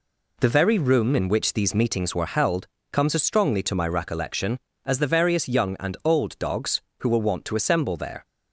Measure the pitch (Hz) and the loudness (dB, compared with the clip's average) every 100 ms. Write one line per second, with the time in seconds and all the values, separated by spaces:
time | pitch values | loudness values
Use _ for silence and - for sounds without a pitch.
0 | _ _ _ _ 120 139 180 220 131 131 | _ _ _ _ 2 4 4 2 4 4
1 | 113 143 92 107 - - 101 104 117 98 | 4 2 2 0 0 -2 0 2 0 0
2 | 90 87 82 151 127 90 - _ _ - | -2 -2 -2 0 0 -2 -6 _ _ 0
3 | 147 160 - 220 180 101 - 92 85 87 | 0 0 0 0 2 0 0 -2 0 -2
4 | 85 82 78 - 98 127 _ _ - 131 | -4 -6 -6 -4 -4 -4 _ _ -6 -2
5 | 143 165 175 170 - 123 98 95 98 90 | 0 2 2 0 0 0 0 -2 -6 -2
6 | 156 160 104 - 76 95 135 - _ _ | 0 0 0 -4 -4 -4 -4 -6 _ _
7 | 123 117 107 90 - 107 - 170 120 82 | 0 2 0 -2 -4 -4 0 0 0 -4
8 | - - _ _ _ | -6 -10 _ _ _